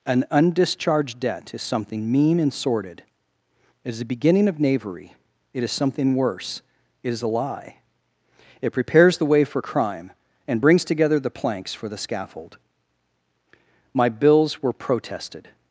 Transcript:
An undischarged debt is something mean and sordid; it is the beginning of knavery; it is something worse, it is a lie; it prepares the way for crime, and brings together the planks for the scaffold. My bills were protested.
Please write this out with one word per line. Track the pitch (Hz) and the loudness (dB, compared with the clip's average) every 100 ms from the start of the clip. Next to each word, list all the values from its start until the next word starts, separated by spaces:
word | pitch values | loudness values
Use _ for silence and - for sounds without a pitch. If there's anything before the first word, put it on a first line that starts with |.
An | - 127 131 | 0 0 2
undischarged | 147 170 170 175 - - 151 139 120 | 2 2 2 -2 0 0 0 -2 -4
debt | 123 87 - | -6 -6 -10
is | 113 | -12
something | - 117 104 110 110 | -4 -4 -4 -6 0
mean | 135 151 170 | 2 4 2
and | 147 | 0
sordid; | - 139 113 95 85 _ _ _ _ _ _ _ _ | -2 -4 -4 -6 -16 _ _ _ _ _ _ _ _
it | 131 | -10
is | 113 | -8
the | |
beginning | 120 120 147 190 208 | -8 0 2 4 2
of | 156 | 2
knavery; | 143 135 104 85 87 _ _ _ _ | 0 0 -2 -12 -16 _ _ _ _
it | 131 | -6
is | 117 | -6
something | - 139 139 135 | -2 -4 -2 -2
worse, | 131 127 90 - - _ _ _ _ | 0 -2 -4 -12 -14 _ _ _ _
it | 127 | -8
is | 117 | -6
a | 113 | -4
lie; | 113 139 107 - - _ _ _ _ _ _ - _ | -4 -4 -8 -14 -20 _ _ _ _ _ _ -20 _
it | 123 | -4
prepares | - 123 160 180 170 | -4 4 6 6 4
the | |
way | 151 151 | 2 2
for | 139 131 | 2 -2
crime, | - 147 110 90 90 _ _ _ - | -4 -4 -4 -6 -16 _ _ _ -6
and | 117 | 2
brings | 139 175 | 4 4
together | - 160 151 151 | 2 0 2 2
the | 127 | -2
planks | - 131 98 92 | -6 -6 -6 -10
for | - 110 | -12 -10
the | 101 | -10
scaffold. | - 104 95 80 82 - _ _ _ _ _ _ _ _ _ _ _ _ _ | -8 -8 -8 -14 -18 -20 _ _ _ _ _ _ _ _ _ _ _ _ _
My | 131 120 | 0 0
bills | 110 143 151 156 - | 4 6 6 4 -2
were | 131 | -4
protested. | - - 120 - 92 - 80 - _ _ | -4 -2 -2 -2 -12 -12 -16 -20 _ _